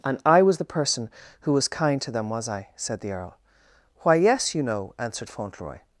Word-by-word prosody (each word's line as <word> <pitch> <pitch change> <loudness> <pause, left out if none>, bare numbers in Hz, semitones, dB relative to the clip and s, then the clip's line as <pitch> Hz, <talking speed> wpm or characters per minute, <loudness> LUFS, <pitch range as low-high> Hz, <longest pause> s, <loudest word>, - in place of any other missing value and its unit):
"And 135 -2 -2
I 165 +4 +9
was 190 -2 +5
the - - -5
person 140 -8 -1 0.3
who 150 - 0
was 140 -2 +3
kind 145 -1 -1
to 140 - -5
them 110 -3 -4
was 115 +1 -5
I?" 100 -2 -8
said - - -6
the 105 - -7
Earl. 90 -2 -10 0.6
"Why, 165 - +5
yes, 215 +6 +3
you 150 - -1
know," 105 -6 -5
answered 115 -2 -7
Fauntleroy. 105 -2 -11
130 Hz, 210 wpm, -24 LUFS, 110-155 Hz, 0.6 s, I